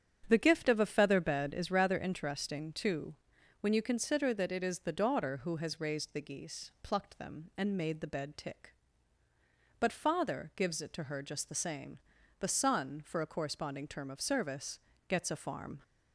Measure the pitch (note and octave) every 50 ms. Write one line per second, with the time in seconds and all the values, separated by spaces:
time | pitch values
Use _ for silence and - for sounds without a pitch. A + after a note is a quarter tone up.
0 | _ _ _ _ - - A3+ G#3+ - D#4 E4 - - C4+ A#3 G#3+ G#3+ - - -
1 | G#3 G3+ G3+ F#3 E3 D#3+ D3 C#3 C#3+ C#3+ - - F3 D#3+ F#3 F#3 F#3 F#3 F#3+ -
2 | - F#3 F3+ - - C#3+ C#3+ - - - D3+ C#3+ D#3 D#3+ D#3 - - F3+ F3 D3
3 | - D#3+ D3+ _ _ _ _ _ _ _ _ _ - G#3 G#3+ A3 A3 - B3 A#3
4 | - - D4 D4 D4 C4 A#3 G3+ F#3 F3+ F#3 F#3 F3+ F#3 F3+ - _ F3+ D#3 -
5 | G3 A#3+ C#4+ B3+ D3 C3 C3+ C3+ A#2+ F3 E3+ D3 E3+ D#3+ D#3 - D#3 D3+ D3+ D3+
6 | - - _ D3+ D3+ - C#3+ C#3 D3 D#3+ - - - - _ _ - - A3 G3
7 | - _ - _ - - - D3+ D#3+ - _ - G3 G#3 G3 F#3 D#3+ D#3+ D#3+ D#3
8 | E3 D3+ - C#3 C#3 D3 D3+ - - - - _ - - _ _ _ _ _ _
9 | _ _ _ _ _ _ _ _ _ _ _ _ _ _ _ _ A#3 A#3 - -
10 | - D4+ E4 F4+ D#4+ G3 C#3 C3+ D3+ D#3 _ - F#3+ F3+ D#3+ - D#3 - - -
11 | D#3 B2 D3 C#3 C#3+ - D3+ - - - D#3 - - F3+ D3+ C#3 C3 C#3 C3+ C#3
12 | _ _ _ _ _ _ _ _ - F3+ - - - C4+ B3+ F3+ C3+ C3+ C#3 D3+
13 | D3+ - - E3+ D#3 - - F3+ D#3 C#3+ - - E3 C#3+ C#3 C#3 C#3 C#3+ - D#3
14 | C#3 C3+ C3+ - - - C#4 C4 F#3+ C#3+ C3 C#3 - - - - _ _ _ _
15 | _ _ F#3 F3 - - D#3+ - - D3 - - - - D3+ C#3 - _ _ _
16 | _ _